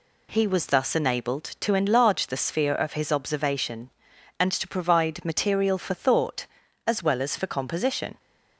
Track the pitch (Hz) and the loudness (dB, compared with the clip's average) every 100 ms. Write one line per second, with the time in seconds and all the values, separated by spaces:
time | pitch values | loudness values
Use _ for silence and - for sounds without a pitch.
0 | _ _ _ 220 214 185 - 135 - 160 | _ _ _ 0 2 0 2 0 2 0
1 | 143 123 117 139 - - - 190 196 226 | 0 0 -2 -4 -6 -6 0 2 4 6
2 | 233 180 - 139 - - 143 143 156 151 | 4 2 -4 -4 -2 0 0 0 -2 -2
3 | 151 147 135 147 143 143 - 113 127 _ | -2 -2 -2 -2 -2 -2 -4 -8 -12 _
4 | _ - - _ 185 - - 185 170 170 | _ -20 -20 _ -2 -2 -4 -4 2 2
5 | 160 156 170 - 208 196 196 190 - - | 2 -4 -6 -2 0 2 0 -2 -2 0
6 | - 202 127 - - _ _ _ - 220 | 4 4 2 -6 -16 _ _ _ -4 0
7 | 165 127 135 - - 139 131 170 247 - | 0 0 -2 -4 -4 -4 -4 -2 -2 -4
8 | - - _ _ _ | -8 -10 _ _ _